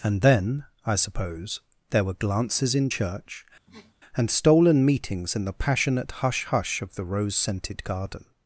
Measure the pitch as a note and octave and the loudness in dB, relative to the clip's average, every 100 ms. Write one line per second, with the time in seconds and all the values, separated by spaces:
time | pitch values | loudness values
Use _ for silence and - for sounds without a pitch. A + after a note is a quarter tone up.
0 | A2 G2+ C3 A#2+ F#2+ C#3 - _ - G2+ | 0 4 6 6 2 -4 -8 _ -2 -2
1 | - - F#2 E2 G2 - _ _ _ A2+ | 0 -2 -4 -6 -10 -12 _ _ _ 0
2 | F#2+ F#2 G#2 G2+ A#2+ - C3 C3+ C3+ - | 0 -2 -2 0 0 -2 0 0 0 -2
3 | F#2+ G2 - - _ - _ - _ _ | -4 -6 -12 -20 _ -20 _ -20 _ _
4 | - - A#2 - D#3 D#3+ E3+ D3 C3+ C3+ | -8 -4 -2 2 6 6 6 6 4 2
5 | - F#2 F2 A2 G2 - - C3 - B2+ | -2 -6 -4 -4 -4 -4 -2 0 0 -2
6 | - - C3 - - A#2+ - - G2 - | -4 -4 -2 -2 -2 -2 -2 -6 -8 -8
7 | F2+ G2 G#2 - - F#2+ - G2 - F#2+ | -4 -2 -2 -2 -4 -4 -6 -10 -6 -6
8 | F#2+ - - _ | -6 -10 -16 _